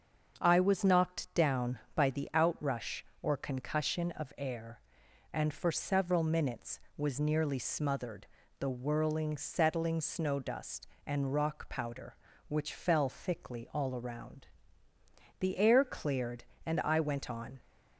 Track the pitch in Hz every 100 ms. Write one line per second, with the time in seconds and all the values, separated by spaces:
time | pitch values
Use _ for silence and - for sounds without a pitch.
0 | _ _ _ - 175 175 185 196 190 180
1 | 180 - - - 151 131 123 123 - -
2 | 139 131 143 - 165 - 147 117 - -
3 | - - 151 143 - 165 - 156 - -
4 | 175 - 139 - 139 120 113 113 _ _
5 | - - - 160 151 - 175 - - 190
6 | 175 175 160 160 143 117 - - - -
7 | 147 127 151 156 156 135 - - 147 139
8 | 120 98 - - _ _ 139 127 131 151
9 | 156 156 156 147 - - 160 165 165 165
10 | - - 156 143 131 117 - - - -
11 | - 143 139 143 151 - - - 117 120
12 | 110 - - - - 151 - - - 160
13 | 135 - - 170 - 120 117 147 135 127
14 | 120 117 113 135 - - - - - _
15 | - - - _ 185 180 214 247 269 -
16 | 151 135 120 120 - - - 165 - 160
17 | 147 143 - 123 233 131 - _ _